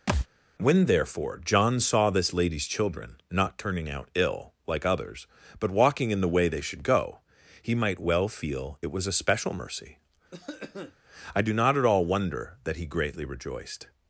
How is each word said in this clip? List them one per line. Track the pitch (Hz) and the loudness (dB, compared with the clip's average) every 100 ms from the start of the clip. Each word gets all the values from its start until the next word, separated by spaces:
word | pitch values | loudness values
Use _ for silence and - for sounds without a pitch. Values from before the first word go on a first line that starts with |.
| - - - _ _ - | 2 0 -2 _ _ 0
When, | 113 185 160 | 4 6 6
therefore, | 85 69 - 71 - | 4 2 -4 -6 -6
John | - 101 110 123 | 2 4 4 2
saw | - 113 107 | 2 4 4
this | 95 87 | 2 0
lady's | 87 87 76 - | 0 0 0 -4
children | - 104 78 58 - _ | -2 -2 -4 -12 -18 _
not | 90 95 - | -2 -2 -4
turning | 104 90 78 | -6 -4 -6
out | 71 - 87 | -8 -4 0
ill, | 82 50 - _ - | 0 0 -10 _ -4
like | 78 | -2
others, | 90 87 50 - - _ - - | 0 -2 -4 -12 -18 _ -20 -4
but | 107 | -2
walking | 98 131 143 120 | 4 4 4 -2
in | 98 | 0
the | 90 | 2
way | 87 85 | 4 2
they | 78 | 0
should | - 69 | -8 -6
go, | 69 120 - - _ _ _ - | 2 2 0 -12 _ _ _ -12
he | - 117 | -4 0
might | 107 92 | 0 0
well | 85 85 104 | 2 2 2
feel | - 76 65 69 71 | -4 -6 -6 -8 -8
it | 76 | -6
was | 90 | -4
a | 95 | -4
special | - - 98 - | -2 0 0 -2
mercy. | 87 - - - - _ _ _ 170 - 302 - - 285 _ _ - - | -6 -10 -12 -16 -20 _ _ _ -16 -14 -14 -14 -14 -16 _ _ -20 -4
I | 101 | -2
do | 110 | 0
not | 110 123 139 | 2 2 4
at | |
all | 123 98 | 4 4
wonder | 87 98 92 65 - - | 4 2 0 -4 -8 -8
that | - | -6
he | 80 | -6
greatly | 78 82 73 67 | -4 -2 -2 -4
rejoiced. | 67 65 71 62 - - - _ | -8 -8 -8 -10 -10 -16 -18 _